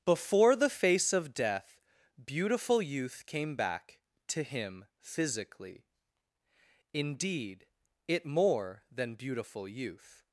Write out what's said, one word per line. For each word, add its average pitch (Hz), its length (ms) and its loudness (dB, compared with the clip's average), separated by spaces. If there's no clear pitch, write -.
Before 208 520 6
the 269 140 4
face 180 440 2
of 165 180 -2
death, 104 480 -4
beautiful 214 560 2
Youth 139 460 -6
came 151 280 -6
back 95 460 -4
to 160 120 -2
him 101 440 -8
physically. 110 880 -8
Indeed, 147 760 -4
it 165 180 0
more 139 640 0
than 120 260 -6
beautiful 117 520 -6
Youth. 104 560 -10